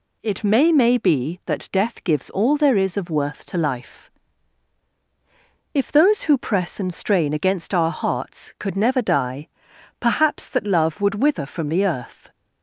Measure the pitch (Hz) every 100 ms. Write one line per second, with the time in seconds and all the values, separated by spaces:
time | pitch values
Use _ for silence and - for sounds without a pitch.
0 | _ _ 220 185 202 220 330 311 233 247
1 | 190 143 131 180 - 147 - 190 233 -
2 | - 151 - - 233 294 294 214 190 202
3 | 175 156 143 - - 175 156 123 - -
4 | - _ _ _ _ _ _ _ _ _
5 | _ _ _ _ _ _ _ 294 - 294
6 | 370 415 - 285 - 202 175 - 185 170
7 | - 190 151 151 185 196 - 185 165 156
8 | 208 127 - - - _ 196 185 220 262
9 | - 151 127 131 151 _ _ - - _
10 | 240 202 311 - - 247 208 180 160 -
11 | 202 202 285 - 139 - 151 170 196 135
12 | 123 - - _ _ _